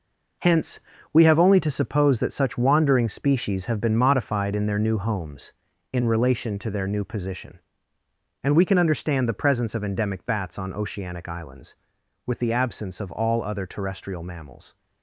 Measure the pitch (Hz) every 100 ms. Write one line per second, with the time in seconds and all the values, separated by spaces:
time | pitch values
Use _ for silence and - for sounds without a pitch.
0 | _ _ _ _ 175 165 - - _ -
1 | _ 160 160 156 180 196 151 - 135 147
2 | 147 123 127 - 135 - 123 147 147 131
3 | 117 - 135 135 - 95 92 110 113 110
4 | 131 135 - 104 101 104 104 104 110 110
5 | 104 101 78 69 - _ _ _ _ 127
6 | 120 113 127 123 117 101 113 98 95 104
7 | 101 107 92 92 - - _ _ _ _
8 | _ _ _ _ 135 147 180 185 165 151
9 | - 139 120 110 143 120 117 113 101 98
10 | 101 95 - 107 95 - 95 90 104 -
11 | 92 87 85 85 76 67 - - _ _
12 | _ _ - 117 117 117 127 - 98 -
13 | 95 - 113 117 87 104 92 - 98 95
14 | - 87 87 87 73 - - _ _ _